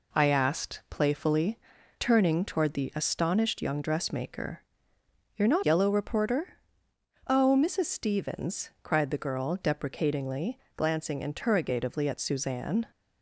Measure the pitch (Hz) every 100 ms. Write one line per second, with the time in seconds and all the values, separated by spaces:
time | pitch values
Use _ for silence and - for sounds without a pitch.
0 | _ - 147 143 131 160 - - _ -
1 | 147 147 156 156 170 226 _ - _ _
2 | - 226 180 160 202 - 156 147 135 156
3 | - - 165 190 226 - 139 147 151 156
4 | - 131 127 - - 170 _ _ _ _
5 | _ _ _ - 208 339 339 170 202 202
6 | 202 220 214 254 359 - _ _ _ _
7 | _ _ - 269 262 269 320 - 349 -
8 | 214 202 - - - - - _ - 156
9 | 143 139 143 131 135 185 156 147 139 -
10 | 151 143 135 135 185 - _ - 160 160
11 | - 143 147 147 240 202 131 123 123 -
12 | 147 - - 139 135 123 120 214 226 _
13 | _ _